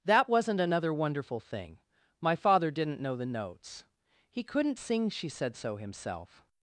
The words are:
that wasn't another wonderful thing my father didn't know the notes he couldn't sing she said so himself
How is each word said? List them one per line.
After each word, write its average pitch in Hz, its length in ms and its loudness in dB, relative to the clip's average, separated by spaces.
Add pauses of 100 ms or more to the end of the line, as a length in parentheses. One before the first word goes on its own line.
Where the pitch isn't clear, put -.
that 220 220 6
wasn't 226 320 4
another 170 340 2
wonderful 147 460 -2
thing 90 400 -8 (400)
my 165 160 2
father 175 360 4
didn't 147 300 -2
know 135 140 -2
the 123 100 -4
notes 110 580 -8 (460)
he 240 140 -8
couldn't 294 360 -2
sing 226 320 0
she 170 200 -6
said 127 260 -4
so 107 220 -6
himself 95 680 -10 (200)